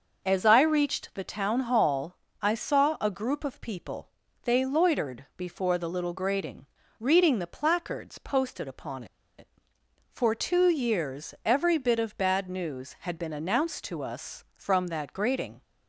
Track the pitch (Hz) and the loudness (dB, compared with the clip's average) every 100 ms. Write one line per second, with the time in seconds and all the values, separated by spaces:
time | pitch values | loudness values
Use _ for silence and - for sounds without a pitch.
0 | _ _ 190 190 214 233 311 302 285 - | _ _ -2 2 6 6 6 2 0 -2
1 | - - 185 - 202 240 240 240 165 139 | -8 -10 -8 -4 -2 0 0 2 2 0
2 | 156 _ _ _ 208 226 - 285 294 302 | -4 _ _ _ -2 -2 0 2 2 0
3 | 208 180 226 285 285 - - 185 - 123 | -4 -2 -4 -2 -4 -6 -8 -8 -6 -10
4 | - _ _ _ - 247 262 285 359 247 | -10 _ _ _ 0 0 2 2 4 2
5 | 143 123 - - 180 - 185 175 165 180 | -2 -6 -16 -10 -10 -2 0 0 -2 -2
6 | 175 175 190 196 160 113 127 _ _ _ | -4 -4 -2 -2 -6 -12 -20 _ _ _
7 | 233 339 349 226 175 - 302 349 - 135 | 2 4 4 2 -2 -2 0 0 -2 -8
8 | 90 - - 262 262 - 135 - 160 131 | -8 -16 -2 0 0 -6 -10 -8 -10 -8
9 | 117 _ _ - - _ _ _ _ _ | -10 _ _ -20 -20 _ _ _ _ _
10 | _ - 233 226 - 349 359 320 240 202 | _ 0 0 0 0 4 4 4 2 0
11 | 143 135 - - - 277 339 330 247 226 | 0 -6 -12 -6 0 2 4 2 2 0
12 | 226 - 185 190 185 185 170 131 135 - | -2 -2 0 0 -2 -4 -4 -6 -10 -10
13 | 180 165 160 151 165 226 320 - - 160 | -8 -6 -4 -4 0 0 0 -6 -8 -6
14 | 127 127 - - _ _ - 185 180 160 | -6 -8 -12 -16 _ _ 0 0 0 -6
15 | 147 - 214 262 113 117 _ _ | -6 -4 -2 -2 -6 -12 _ _